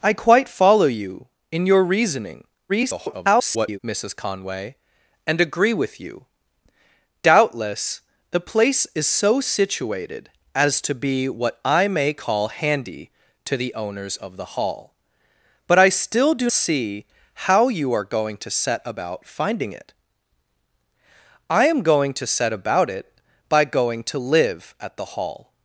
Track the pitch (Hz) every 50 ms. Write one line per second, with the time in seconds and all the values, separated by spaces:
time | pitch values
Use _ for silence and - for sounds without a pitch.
0 | - 208 208 - - 226 226 262 269 - - - 185 190 214 214 175 139 120 107
1 | 101 95 95 - - _ _ _ _ _ - 165 180 190 190 190 185 175 190 214
2 | 240 196 143 127 104 87 69 - - _ _ _ _ _ 196 214 262 - - 87
3 | - - - 95 90 - 202 240 - - - 113 110 104 104 98 - 113 104 -
4 | - 98 - - - 101 95 95 95 95 95 95 98 117 - _ _ _ _ _
5 | _ _ _ _ _ - 160 165 175 151 - 165 190 226 233 175 123 - - -
6 | 92 73 53 - - _ _ _ _ _ _ _ _ _ _ _ _ _ _ _
7 | _ _ _ _ - 160 160 196 233 - - 117 107 104 101 - - - - -
8 | _ _ _ _ _ _ - 175 175 - - 220 226 277 262 - - - _ 160
9 | 151 - - - - 208 233 277 262 - - - 196 196 - - 139 110 101 92
10 | 87 - - 60 - - _ _ _ _ _ 135 147 147 135 - - - 139 123
11 | 131 139 135 131 131 135 101 110 120 117 - _ - 127 147 170 196 202 190 160
12 | 139 151 147 - - - 110 104 104 110 - - - 151 151 143 120 95 80 69
13 | - _ _ _ _ _ _ _ _ - 139 120 127 123 - 113 107 104 101 101
14 | 98 98 - - 107 95 92 92 90 - - 127 110 95 80 50 - _ _ _
15 | _ _ _ _ _ _ _ _ _ _ _ _ _ - 175 180 190 190 185 -
16 | - - - 226 269 302 320 233 247 240 - - - - 156 139 117 104 101 104
17 | - _ _ _ _ _ _ - - - 185 208 240 269 226 170 143 131 120 107
18 | 101 - - 110 107 110 104 101 - 101 - - - 127 120 - _ 123 110 98
19 | 90 87 92 - _ - - - 156 190 240 196 135 104 85 - - - _ _
20 | _ _ _ _ _ _ _ _ _ _ _ _ _ _ _ _ _ _ _ _
21 | _ _ _ - _ _ _ _ _ _ 160 190 254 320 330 277 175 165 156 143
22 | 139 139 131 - 123 - - - 123 113 110 98 92 107 120 175 180 123 95 95
23 | - _ _ _ _ _ _ _ _ _ 156 151 151 139 - 139 123 120 117 113
24 | 113 - - 139 123 127 151 160 139 107 90 85 - - _ _ - 95 _ -
25 | 95 - - 107 92 82 64 - - _ _ _